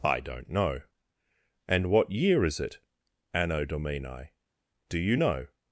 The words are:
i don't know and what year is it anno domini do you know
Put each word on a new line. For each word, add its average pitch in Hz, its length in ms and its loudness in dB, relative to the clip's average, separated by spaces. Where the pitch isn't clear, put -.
i 67 160 2
don't 64 300 -10
know 82 320 0
and 92 240 0
what 107 180 6
year 156 340 2
is 80 160 0
it - 200 -6
anno 82 320 0
domini 71 680 -6
do 87 100 -4
you 101 200 0
know 82 320 -2